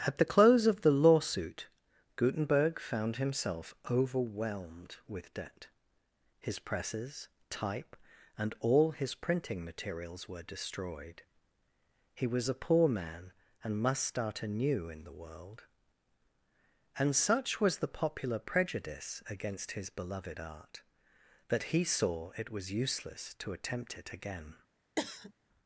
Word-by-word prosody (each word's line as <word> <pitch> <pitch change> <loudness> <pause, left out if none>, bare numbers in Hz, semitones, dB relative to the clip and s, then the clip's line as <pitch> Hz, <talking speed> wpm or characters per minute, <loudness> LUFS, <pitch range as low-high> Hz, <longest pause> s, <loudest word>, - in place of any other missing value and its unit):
At 140 -1 -1
the 165 - +6
close 225 +6 +9
of 215 -2 +4
the 155 - +8
lawsuit, 150 - +5 0.5
Gutenberg 150 +4 +3
found 115 -1 -3
himself 135 -11 -3
overwhelmed 110 -9 -2
with - - -11
debt. - - -11 0.7
His - - -5
presses, 120 +6 -6 0.2
type, - - -5 0.4
and 105 +1 -4
all 145 +7 +6
his 140 -4 -4
printing 170 - -3
materials 85 +1 -8
were 90 -2 -11
destroyed. 85 -1 -8 0.9
He 130 - -3
was 125 +1 0
a 130 -1 -3
poor 165 -1 +6
man, 90 - -5 0.3
and 105 -1 -3
must 130 +2 +2
start 110 -4 -3
anew 110 - -1
in 80 -1 -13
the 85 - -16
world. 85 +5 -15 1.3
And 140 +1 +2
such 225 - +4
was 200 -4 +3
the - - -1
popular 135 -8 -3
prejudice 145 - -2
against 100 -1 -6
his 100 -3 -7
beloved 95 -2 -8
art, 80 -2 -13 0.7
that - - -1
he 170 +2 +4
saw 85 - +1
it 115 +1 -7
was 95 -3 -7
useless 125 +6 -3
to - - -6
attempt 120 0 -6
it - - -12
again. 80 -6 -10
115 Hz, 125 wpm, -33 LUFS, 90-145 Hz, 1.3 s, close